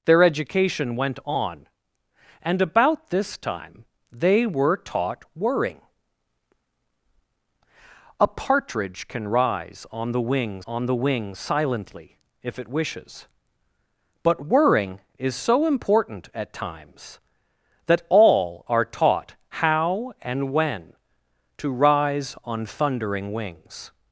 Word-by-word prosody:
Their 165 +2 +8
education 155 -4 +2
went 135 0 -2
on, - - -4 0.7
and 175 +3 0
about 230 - +3
this 195 +3 -1
time 85 +6 -9 0.3
they 190 - +3
were 150 -3 +2
taught - - -5
'whirring.' - - -2 2.3
A - - +6
partridge 110 - -2
can 110 -4 -7
rise 125 +4 -1
on 115 +1 -5
the 120 -1 -1
wing 120 -8 -2
on 120 +1 -4
the 125 -1 -1
wing 120 -8 -1
silently 125 -2 -4 0.2
if 125 +1 -8
it 125 - -8
wishes, 155 +6 -6 1.0
but 170 -4 +2
whirring 105 - +4 0.2
is 130 -1 -3
so 240 - +3
important 215 - +1
at - - -7
times - - -11 0.7
that 170 +1 +4
all 95 - +6
are 115 -1 +2
taught 115 0 +1 0.3
how 170 +10 +1
and 135 +2 -4
when 145 - -1 0.7
to 145 - -3
rise 145 +1 +2
on 115 -2 -5
thundering 110 -6 -3
wings. 100 -8 -9
135 Hz, 110 wpm, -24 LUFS, 115-170 Hz, 2.3 s, Their